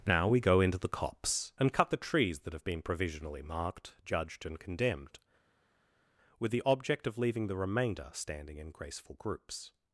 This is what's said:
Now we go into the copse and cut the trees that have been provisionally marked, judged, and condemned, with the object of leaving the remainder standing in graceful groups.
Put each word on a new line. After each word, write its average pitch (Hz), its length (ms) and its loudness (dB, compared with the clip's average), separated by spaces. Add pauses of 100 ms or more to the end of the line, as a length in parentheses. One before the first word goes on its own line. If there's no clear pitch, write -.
Now 90 200 4
we 123 120 6
go 95 220 8
into 90 180 4
the - 100 -2
copse - 680 -4
and 135 140 4
cut - 180 4
the 147 60 0
trees 98 420 0
that 82 140 -10
have 78 100 -12
been 85 180 -2
provisionally 78 640 -4
marked, 82 520 -6 (100)
judged, 82 400 -4
and 80 120 -6
condemned, 90 640 -4 (1200)
with 113 140 0
the 120 120 2
object 135 420 2
of 110 120 -4
leaving 117 300 0
the 95 80 -2
remainder 95 580 -2
standing 73 420 -8
in 78 160 -12
graceful - 440 -14
groups. - 580 -8 (200)